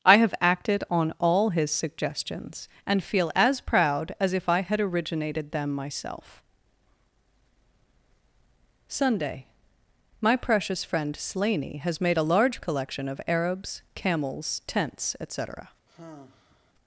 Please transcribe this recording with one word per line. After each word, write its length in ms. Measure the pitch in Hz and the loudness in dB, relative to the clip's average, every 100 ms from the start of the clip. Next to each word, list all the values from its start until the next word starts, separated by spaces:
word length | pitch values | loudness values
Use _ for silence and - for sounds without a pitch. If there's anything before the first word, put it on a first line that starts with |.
I 140 | - 208 | 10 8
have 160 | 226 - | 8 4
acted 420 | 175 180 - 202 - | 2 2 0 -2 2
on 240 | 170 160 - | 2 0 2
all 300 | 170 180 214 | 2 4 4
his 220 | 165 151 | 2 0
suggestions, 960 | - 156 - 143 143 - - - - - - - | -2 -4 -4 -6 -4 -8 -8 -10 -14 -18 -14 -2
and 160 | 202 | -2
feel 280 | - 196 165 | 2 0 2
as 260 | - 226 269 | 2 2 2
proud 540 | - 214 156 143 160 - | 0 2 4 0 -4 -2
as 140 | 190 | 0
if 160 | 185 - | 0 0
I 120 | 175 | 0
had 200 | 185 214 | 0 -2
originated 720 | 202 175 165 160 151 151 147 | 0 -2 -2 -4 -2 -4 -4
them 220 | 151 147 | -4 -2
myself. 680 | 139 139 - 55 - - - _ _ _ _ _ _ _ _ _ _ _ _ _ _ _ _ _ _ _ _ _ _ _ _ _ | -4 -6 -8 -8 -10 -14 -20 _ _ _ _ _ _ _ _ _ _ _ _ _ _ _ _ _ _ _ _ _ _ _ _ _
Sunday: 580 | - 269 208 143 120 - _ _ _ _ _ _ _ | 0 0 2 -2 -8 -16 _ _ _ _ _ _ _
My 160 | 214 | 2
precious 480 | 247 - 214 - 185 | 2 2 0 0 -6
friend 320 | - 160 147 | -2 -2 -2
Slaney 600 | 147 - 185 208 185 139 147 | -6 -8 -2 0 0 -4 -4
has 180 | 160 160 | -4 -2
made 160 | 175 170 | 0 2
a 60 | |
large 380 | 156 180 254 247 | 4 4 2 0
collection 460 | - 143 135 - 139 | -4 -4 -4 -6 -6
of 140 | 139 - | -6 -2
Arabs, 560 | 165 170 185 - - _ | 0 0 -4 -8 -14 _
camels, 680 | - 190 165 139 139 - - | -6 -2 0 -2 -4 -6 -8
tents, 500 | - 214 151 - - - | -4 -2 -2 -4 -8 -8
et 100 | 160 | -8
cetera. 400 | - 120 - - _ _ - 165 151 135 _ _ _ _ _ | -8 -8 -10 -16 _ _ -20 -18 -18 -20 _ _ _ _ _